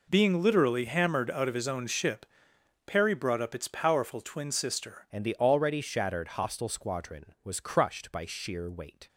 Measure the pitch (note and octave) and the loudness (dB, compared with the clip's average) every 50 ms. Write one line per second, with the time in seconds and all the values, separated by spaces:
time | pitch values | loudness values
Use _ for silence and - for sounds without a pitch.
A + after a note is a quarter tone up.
0 | _ _ F#3 G3 G#3+ G3+ F3+ E3+ F3 A3 A3 F#3+ D3 B2 A#2+ B2 B2 A#2 C#3 E3+ | _ _ 4 6 6 6 4 4 4 6 6 6 6 6 4 0 -2 0 2 2
1 | F3 F3 D#3 C3+ A#2+ - - C3+ C3+ C3 A#2+ B2 A#2 C#3 C3+ B2+ B2 A2+ - - | 2 4 2 0 0 0 0 0 0 0 0 -2 -2 -2 -4 -4 -4 -4 -4 0
2 | - D#3 A2 - - _ _ _ _ _ _ _ _ _ _ _ _ - - G3+ | 0 -2 -2 -2 -12 _ _ _ _ _ _ _ _ _ _ _ _ 0 2 2
3 | G#3 G#3+ G3+ B2+ C#3+ B2+ A#2 A#2 A#2 A2+ - A#2 - - - - - D#3+ E3 C#3+ | 4 4 2 0 0 0 0 0 0 -4 -4 -8 -8 -8 -6 0 2 2 4 2
4 | A#2+ - - A2+ - - - D#3 C#3+ C#3+ C3+ - - B2+ - - - A#2+ G2+ - | 0 -2 -6 -12 -12 -10 -10 -8 -6 -4 -4 -2 -2 -2 -4 -6 -8 -10 -16 -20
5 | - _ - G#2 G#2 A#2 - - A#2+ B2+ C#3 D3 D3+ D3+ D3+ D3+ C#3 - - A#2+ | -18 _ -8 -4 -2 -2 0 2 4 4 4 4 2 0 0 -2 -6 -4 -2 -2
6 | G2+ F#2+ F2+ E2+ E2 - - - G#2 G#2+ - - - - - - - G#2+ F2+ F2 | 0 0 -2 -4 -6 -6 -4 -4 -4 -4 -4 -6 -6 -6 -6 -6 -4 -4 -4 -4
7 | E2+ - E2 D2 C#2+ - _ _ _ G2+ F2+ - _ - - E3+ C#3 F2 - - | -6 -8 -14 -14 -16 -20 _ _ _ -8 -8 -8 _ 0 2 2 2 2 -2 -12
8 | - - - E2 E2 E2 - - - - F2+ F2 F2 F2 F2 E2+ D#2 - _ _ | -14 -8 -8 -8 -8 -8 -10 -10 -8 -6 -6 -6 -6 -6 -8 -10 -12 -14 _ _
9 | - _ _ | -20 _ _